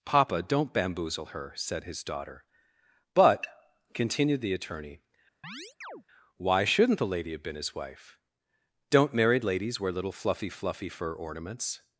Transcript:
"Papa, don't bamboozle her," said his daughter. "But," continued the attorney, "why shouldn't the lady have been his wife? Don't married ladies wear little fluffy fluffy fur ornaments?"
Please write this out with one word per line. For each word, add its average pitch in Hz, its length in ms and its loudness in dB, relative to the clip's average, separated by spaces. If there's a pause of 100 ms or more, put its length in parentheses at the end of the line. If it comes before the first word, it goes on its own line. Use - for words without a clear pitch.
"Papa, 131 360 4
don't 143 320 0
bamboozle 87 540 -2
her," 69 280 -10
said - 280 -8
his 80 200 -12
daughter. 69 420 -8 (680)
"But," 151 320 6 (480)
continued 139 480 0
the 104 120 -2
attorney, 76 480 -8 (1400)
"why 92 280 4
shouldn't 220 320 4
the 113 100 0
lady 85 260 -2
have 78 100 -8
been 78 120 -8
his 73 200 -8
wife? 67 420 -12 (720)
Don't 143 260 6
married 117 300 4
ladies 101 340 -2
wear 95 140 -2
little 92 200 -4
fluffy 98 360 -2
fluffy 90 400 -6
fur 82 240 -8
ornaments?" 82 680 -10 (160)